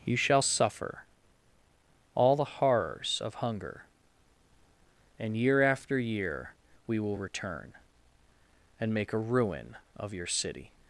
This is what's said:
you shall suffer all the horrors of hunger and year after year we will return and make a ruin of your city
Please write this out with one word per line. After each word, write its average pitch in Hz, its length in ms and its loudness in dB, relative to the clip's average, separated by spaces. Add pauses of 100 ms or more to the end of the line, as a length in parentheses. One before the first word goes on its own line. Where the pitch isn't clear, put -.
you 120 120 0
shall 139 260 4
suffer - 640 -2 (1080)
all 131 220 6
the 143 120 2
horrors 110 800 0
of 110 120 -6
hunger 110 500 -6 (1300)
and 110 160 -2
year 131 260 4
after 135 380 2
year 95 520 -2 (360)
we 113 120 0
will 104 180 -2
return 92 560 -8 (1080)
and 110 140 0
make 107 200 0
a 110 40 0
ruin 110 580 0 (220)
of 104 160 -8
your 87 140 -8
city - 480 -6 (140)